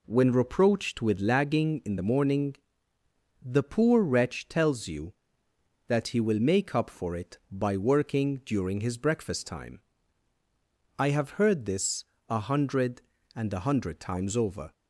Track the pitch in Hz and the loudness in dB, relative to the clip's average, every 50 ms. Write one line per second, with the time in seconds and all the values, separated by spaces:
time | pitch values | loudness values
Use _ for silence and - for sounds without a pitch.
0 | _ - 104 123 127 127 120 127 120 - - - 190 202 202 190 - - - - | _ 0 2 4 4 4 4 2 0 0 2 4 4 4 4 2 -2 -8 -6 -2
1 | 120 110 101 92 98 107 123 135 147 143 151 156 156 160 156 139 _ 107 101 95 | 0 0 0 2 0 2 2 2 0 0 0 0 0 0 -2 -4 _ -4 -4 -2
2 | 92 104 123 139 143 139 139 143 143 143 135 _ _ _ _ _ _ _ _ _ | 0 0 2 2 2 2 2 0 -2 -4 -6 _ _ _ _ _ _ _ _ _
3 | _ _ _ _ _ _ _ _ - 123 123 143 139 - - 220 226 233 240 233 | _ _ _ _ _ _ _ _ -12 0 0 0 0 2 0 2 4 6 6 6
4 | 202 151 123 120 123 123 - - - _ - 165 160 156 139 117 - - 78 73 | 4 4 4 4 4 2 -2 -10 -12 _ 0 2 2 2 0 -2 -6 -8 -8 -8
5 | 76 90 _ _ _ _ _ _ _ _ _ _ _ _ _ _ _ _ 123 117 | -8 -10 _ _ _ _ _ _ _ _ _ _ _ _ _ _ _ _ -2 0
6 | - - - 117 110 110 107 104 113 143 180 202 196 - - 123 - - - - | 0 0 -2 0 2 2 2 2 4 4 4 2 2 0 -2 -2 -2 -2 -8 -8
7 | 92 85 85 85 90 _ - _ _ _ 98 98 104 101 98 95 95 123 139 147 | -6 -6 -6 -6 -8 _ -16 _ _ _ -6 -4 -2 0 0 0 2 2 2 2
8 | 143 - - 139 139 139 139 131 _ - 110 101 90 92 98 101 107 123 120 120 | 2 0 -2 0 0 0 -4 -6 _ -4 -2 -2 0 0 -2 -2 -2 -4 -4 -2
9 | 143 151 160 - - - 85 - - - 87 73 62 58 65 - _ _ _ _ | -2 -2 -2 -2 -6 -8 -8 -8 -8 -10 -12 -12 -12 -14 -18 -20 _ _ _ _
10 | _ _ _ _ _ _ _ _ _ _ _ _ _ _ _ _ _ _ _ - | _ _ _ _ _ _ _ _ _ _ _ _ _ _ _ _ _ _ _ -2
11 | 135 143 143 147 143 - - - 208 214 202 147 110 101 95 101 - - - - | -2 0 0 0 -2 -4 -2 0 2 2 2 0 -2 -4 -4 -2 -4 -4 -6 -8
12 | - _ _ _ _ _ 113 113 104 127 139 147 143 131 139 135 127 123 123 - | -12 _ _ _ _ _ -4 -4 -2 -2 0 0 0 0 0 0 0 0 -2 -8
13 | _ _ _ _ _ _ _ 123 113 104 98 90 92 135 143 127 - 87 80 _ | _ _ _ _ _ _ _ -6 -4 -4 -4 -2 -2 0 0 0 0 -2 -8 _
14 | - - 92 90 98 98 101 120 117 98 90 87 71 78 _ _ _ | -8 -6 -4 -4 -4 -2 0 -2 -2 -2 -4 -8 -12 -14 _ _ _